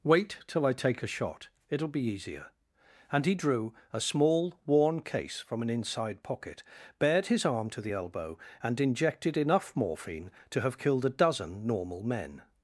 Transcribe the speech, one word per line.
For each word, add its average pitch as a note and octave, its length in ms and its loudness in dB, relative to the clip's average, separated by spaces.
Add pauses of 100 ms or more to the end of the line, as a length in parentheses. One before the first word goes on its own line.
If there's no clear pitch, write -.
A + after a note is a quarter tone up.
Wait E3+ 440 2
till D3+ 180 2
I C3 80 4
take B2+ 300 0
a A2+ 40 -6
shot - 420 -6 (200)
it'll D3 300 -2
be - 20 0
easier," F#2 480 -6 (600)
and C#3+ 120 4
he F#3 120 2
drew B2 400 0 (180)
a A2 80 -2
small, E3 640 2
worn D3+ 380 4
case - 380 -6
from A#2 200 -6
an A#2 80 -2
inside A2 540 -4
pocket, - 400 -8 (340)
bared E3 300 4
his A#3+ 180 2
arm A#2 240 2
to A2 120 -8
the G#2 120 -4
elbow F2 460 -6 (260)
and A#2+ 160 0
injected D3+ 560 0
enough D#3 400 2
morphine E2+ 560 -4 (200)
to A2+ 100 0
have B2 160 0
killed C3 260 2
a C3 120 0
dozen G#2 520 0
normal F2+ 340 -2
men. G2 420 -6 (200)